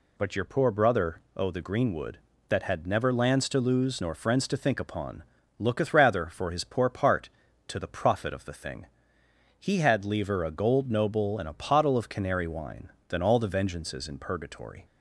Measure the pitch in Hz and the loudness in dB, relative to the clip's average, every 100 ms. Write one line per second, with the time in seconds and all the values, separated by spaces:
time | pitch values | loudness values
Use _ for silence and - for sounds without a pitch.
0 | _ _ 98 98 90 135 131 104 110 117 | _ _ -4 -2 -2 2 2 4 4 4
1 | 82 - _ - 95 87 85 104 123 80 | 0 -4 _ -4 -2 -2 -4 0 0 -2
2 | 60 - _ _ _ 101 - 87 82 104 | -8 -10 _ _ _ -2 0 -4 0 0
3 | 127 123 123 135 - 139 123 127 131 127 | 2 2 4 2 2 0 2 2 0 -2
4 | 87 80 113 127 - 135 143 - - 85 | -6 -2 2 2 0 -2 -2 -2 -6 -8
5 | 69 52 - _ _ _ 107 120 160 160 | -8 -12 -18 _ _ _ -2 0 4 8
6 | 135 98 82 - 90 87 - - 127 - | 8 6 -4 -4 -4 -4 -6 0 0 2
7 | 135 90 - _ _ _ - - - - | 2 2 -2 _ _ _ -10 -10 -10 0
8 | 127 110 78 69 - - 71 58 - _ | 0 0 -4 -8 -12 -12 -12 -12 -16 _
9 | _ _ _ _ _ _ - 196 147 110 | _ _ _ _ _ _ -2 2 4 2
10 | 101 107 98 98 80 80 107 135 135 107 | 0 -2 0 -2 -2 0 2 2 0 0
11 | 107 107 101 107 78 - - 147 151 127 | 0 0 -2 -4 -8 -10 2 2 4 0
12 | 110 - 95 92 85 80 71 50 - _ | -2 -6 -2 -2 -2 -6 -10 -14 -18 _
13 | _ 87 92 120 107 95 95 87 78 65 | _ 0 2 2 2 -2 -2 -4 -10 -10
14 | 76 69 - 90 - - 57 50 - _ | -10 -12 -8 -8 -8 -14 -16 -16 -20 _